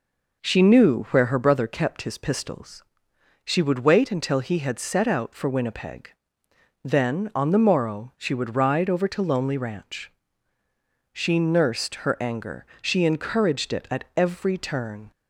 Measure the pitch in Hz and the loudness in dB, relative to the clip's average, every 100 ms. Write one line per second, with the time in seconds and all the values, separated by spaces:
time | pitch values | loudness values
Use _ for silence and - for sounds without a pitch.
0 | _ _ _ _ - 185 190 247 196 110 | _ _ _ _ 0 4 8 8 6 4
1 | 107 139 120 131 135 131 113 - 165 - | 2 2 2 2 2 2 0 -2 -4 -4
2 | - - - 135 - - - - _ _ | -12 -8 -4 -4 -6 -12 -16 -20 _ _
3 | _ _ _ _ - - 143 127 131 185 | _ _ _ _ -4 0 0 2 4 4
4 | 277 180 - 139 127 175 139 120 - 180 | 4 -4 -2 -2 0 -2 -2 -6 -2 -2
5 | 233 151 113 - 147 131 120 - 80 64 | 0 -2 -4 -6 -4 -2 -4 -6 -12 -14
6 | - _ _ _ _ _ _ _ 135 143 | -20 _ _ _ _ _ _ _ 0 0
7 | 123 151 214 131 143 202 220 156 113 104 | 2 -2 -4 -2 2 4 4 4 0 -6
8 | 123 _ - 127 120 117 135 151 180 175 | -14 _ -6 -4 -2 0 2 2 0 -2
9 | 196 - 185 127 135 139 120 101 - - | -2 -2 -2 0 0 -4 -6 -10 -14 -16
10 | - _ _ _ _ _ _ _ _ _ | -16 _ _ _ _ _ _ _ _ _
11 | _ - - 170 165 170 143 113 - - | _ -8 0 0 2 2 2 -2 -10 -6
12 | 143 - 120 117 104 64 _ - - 190 | -4 -4 -4 -6 -10 -14 _ -10 -4 0
13 | 165 156 - 226 202 135 - 120 - - | 2 0 -2 0 0 0 -4 -6 -4 -8
14 | - - 180 175 196 185 - 139 113 104 | -4 -2 -2 0 -4 -4 -6 -6 -6 -12
15 | 107 _ | -16 _